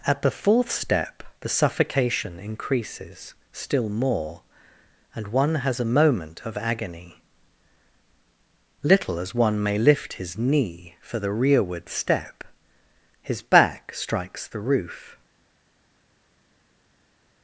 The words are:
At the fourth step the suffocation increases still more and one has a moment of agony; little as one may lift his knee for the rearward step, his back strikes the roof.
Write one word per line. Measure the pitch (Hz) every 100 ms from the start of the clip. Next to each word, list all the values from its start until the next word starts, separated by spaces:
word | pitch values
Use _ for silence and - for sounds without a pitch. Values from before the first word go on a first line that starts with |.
| -
At | 139
the | 139
fourth | - 196 233 240
step | - - 90 80 _ - _
the | -
suffocation | - 139 - 151 139 123 - 98 85
increases | 101 107 - 131 107 - 87 85 - - _
still | - - 135 110
more | 104 131 95 78 85 _ _ _ _ _ _ _
and | 117 101
one | 120 147
has | 156 131 120
a |
moment | 113 127 156 110 80 82
of | 117 107
agony; | 113 117 101 85 87 - _ _ _ _ _ _ _ _ _ _ _ _ _ _ _ _
little | 147 190 - 85
as | 95
one | 117 113 107
may | 104 104
lift | 123 143 -
his | - 90 95
knee | 123 147 101 82 87 -
for | - 110
the | 101
rearward | 107 135 135 90 87 -
step, | - - 135 78 _ - _ _ _ _ _ _ _
his | - 117
back | - 180 101 69 -
strikes | - - 104 90 - -
the | 107
roof. | 110 131 85 - - - _ _ _ _ _ _ _ _ _ _ _ _ _ _ _ _ _ _ _ _ _ _